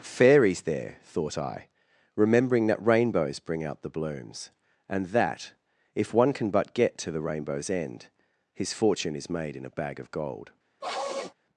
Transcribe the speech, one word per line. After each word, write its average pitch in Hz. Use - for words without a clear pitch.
Fairies 123
there, 65
thought -
I; 62
remembering 117
that 107
rainbows 104
bring 80
out 73
the -
blooms, 71
and 95
that, 95
if 104
one 123
can 117
but 92
get -
to -
the 78
rainbow's 76
end, 76
his -
fortune 87
is 71
made 80
in 65
a 65
bag 69
of 64
gold. 69